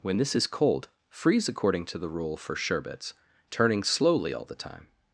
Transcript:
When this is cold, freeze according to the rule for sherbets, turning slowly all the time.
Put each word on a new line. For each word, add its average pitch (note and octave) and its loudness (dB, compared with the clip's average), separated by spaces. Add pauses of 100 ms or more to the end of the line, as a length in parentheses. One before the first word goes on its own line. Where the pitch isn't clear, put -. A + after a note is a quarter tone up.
When F#2+ 0
this C3 0
is A#2+ 2
cold, A2 2 (220)
freeze G#3 2
according F#2 0
to - -10
the E2+ -6
rule D#2 -4
for - -8
sherbets, - -4 (380)
turning A2 2
slowly C#3+ 2
all A#1+ -8
the - -12
time. - -14 (280)